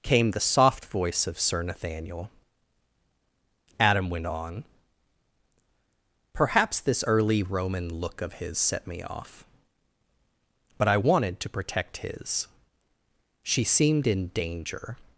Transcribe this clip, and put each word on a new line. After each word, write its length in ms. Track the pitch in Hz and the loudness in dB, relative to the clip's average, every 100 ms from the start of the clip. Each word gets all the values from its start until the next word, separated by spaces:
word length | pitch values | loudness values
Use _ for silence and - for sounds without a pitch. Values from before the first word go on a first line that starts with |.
came 280 | - 123 113 | 4 4 4
the 80 | 101 | 0
soft 460 | - - 131 - | 0 6 4 4
voice 420 | - 101 87 - - | -6 -2 -2 -2 -4
of 120 | 82 | -2
Sir 220 | - 85 | -2 -2
Nathaniel. 680 | 87 85 85 80 82 85 98 _ _ _ _ _ _ _ _ _ _ _ _ _ _ - | -4 -6 -8 -8 -10 -10 -12 _ _ _ _ _ _ _ _ _ _ _ _ _ _ 2
Adam 300 | 110 101 92 | 4 4 0
went 160 | 85 | -4
on: 380 | 85 80 82 95 - _ _ _ _ _ _ _ _ _ _ _ _ _ _ _ _ | -4 -6 -8 -12 -14 _ _ _ _ _ _ _ _ _ _ _ _ _ _ _ _
"Perhaps 460 | - 151 226 220 - | 0 4 4 2 0
this 240 | - 120 | 0 0
early 360 | - 110 107 107 | 2 2 4 2
Roman 520 | 92 92 95 95 87 | 2 -2 -2 -4 -4
look 280 | 82 87 - | -6 -6 -6
of 120 | 90 | -8
his 260 | - 85 78 | -8 -8 -2
set 260 | - - | -2 -4
me 160 | - 85 | -6 -10
off. 440 | 87 - - - - _ _ _ _ _ _ _ _ _ _ _ _ _ | -8 -10 -12 -20 -20 _ _ _ _ _ _ _ _ _ _ _ _ _
But 100 | 104 | 2
I 100 | 104 | 4
wanted 420 | 113 175 101 107 | 4 2 0 -4
to 100 | - | -6
protect 480 | - - 95 - - | -6 -4 -4 -6 -8
his; 500 | - - - - - _ _ _ _ _ _ _ _ _ | -8 -8 -6 -6 -8 _ _ _ _ _ _ _ _ _
she 200 | - - | -2 0
seemed 420 | 110 - 151 151 | 2 4 4 4
in 220 | 135 95 90 | 2 0 -2
danger." 720 | - 82 85 80 - - 127 - | -4 -4 -6 -8 -10 -10 -12 -16